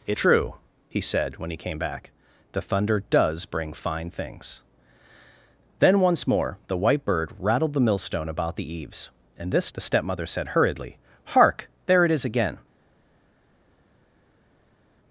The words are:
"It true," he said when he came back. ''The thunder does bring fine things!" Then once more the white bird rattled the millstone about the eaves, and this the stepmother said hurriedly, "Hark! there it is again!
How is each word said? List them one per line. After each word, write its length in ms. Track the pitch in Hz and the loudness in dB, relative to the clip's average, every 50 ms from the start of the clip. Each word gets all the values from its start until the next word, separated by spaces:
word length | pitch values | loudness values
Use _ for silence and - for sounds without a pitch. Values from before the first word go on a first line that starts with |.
| _ | _
"It 100 | - | -4
true," 440 | 107 - - 185 147 92 69 58 - - _ _ _ _ _ _ | -2 2 4 4 4 4 2 -2 -8 -14 _ _ _ _ _ _
he 120 | - 101 | -2 0
said 360 | 92 - - 90 73 69 - | 0 2 2 0 0 -2 -6
when 140 | - 85 85 | -8 -8 -8
he 40 | 82 | -8
came 220 | 80 - 90 82 | -6 -6 -8 -6
back. 320 | 78 82 76 69 65 - - _ _ _ _ _ _ _ _ | -4 -6 -6 -6 -8 -14 -18 _ _ _ _ _ _ _ _
''The 120 | - 98 - | -8 -8 -4
thunder 400 | - 101 98 104 101 110 101 - _ | -2 0 0 2 0 0 -2 0 _
does 340 | - 143 104 80 80 82 - | 2 2 4 2 0 -4 -6
bring 280 | _ - 82 80 78 71 | _ -4 -4 -4 -4 -8
fine 360 | - - 90 78 82 82 87 | -6 -6 -4 -4 -4 -6 -8
things!" 540 | - - 80 65 - - - - - - _ _ _ _ _ _ _ _ _ _ - - - - - _ _ _ _ _ _ _ _ _ | -8 -8 -10 -10 -10 -6 -6 -6 -6 -6 _ _ _ _ _ _ _ _ _ _ -20 -20 -20 -20 -20 _ _ _ _ _ _ _ _ _
Then 200 | 139 170 196 196 | 4 6 6 6
once 260 | 185 180 175 - - | 4 4 2 2 2
more 320 | - 110 92 73 65 92 - _ | 2 2 2 2 -2 -4 -10 _
the 140 | - 95 90 | -4 -4 0
white 260 | 92 117 139 147 _ | 2 2 0 0 _
bird 260 | - 92 82 80 78 - | -2 0 0 -2 -4 -8
rattled 360 | 95 90 101 113 131 156 156 143 | -4 0 0 0 2 0 -2 0
the 120 | 143 123 | 2 2
millstone 420 | 113 101 95 - - - 85 78 | 2 2 0 -2 -4 -4 -4 -4
about 280 | 80 78 85 82 82 - | -4 -4 -4 -4 -4 -4
the 100 | - 87 | -6 -8
eaves, 460 | 73 82 82 73 57 - - - - _ _ _ _ _ | -8 -8 -8 -10 -8 -8 -10 -10 -10 _ _ _ _ _
and 140 | - 87 90 | -8 -6 0
this 180 | 95 180 185 - | 0 0 0 0
the 80 | - - | -2 -2
stepmother 480 | - - - 110 78 95 90 80 82 - | -2 0 0 0 0 0 -4 -4 -4 -4
said 220 | - - 76 - | -4 -4 -6 -2
hurriedly, 480 | - 170 143 95 73 69 64 64 - _ _ _ - _ _ - - | 0 2 2 2 0 -4 -10 -14 -14 _ _ _ -20 _ _ 0 4
"Hark! 340 | 262 208 101 - - - - _ _ _ - | 4 4 4 4 -4 -18 -18 _ _ _ 2
there 160 | 185 180 175 | 4 4 4
it 80 | 160 | 4
is 120 | 160 139 - | 2 0 0
again! 360 | 123 107 123 107 82 64 - _ _ _ _ _ _ _ _ _ _ _ _ _ _ _ _ _ _ _ _ _ _ _ _ _ _ _ _ _ _ _ _ _ _ _ _ _ _ _ _ _ _ _ _ _ _ _ _ _ _ | -2 0 0 0 0 -4 -8 _ _ _ _ _ _ _ _ _ _ _ _ _ _ _ _ _ _ _ _ _ _ _ _ _ _ _ _ _ _ _ _ _ _ _ _ _ _ _ _ _ _ _ _ _ _ _ _ _ _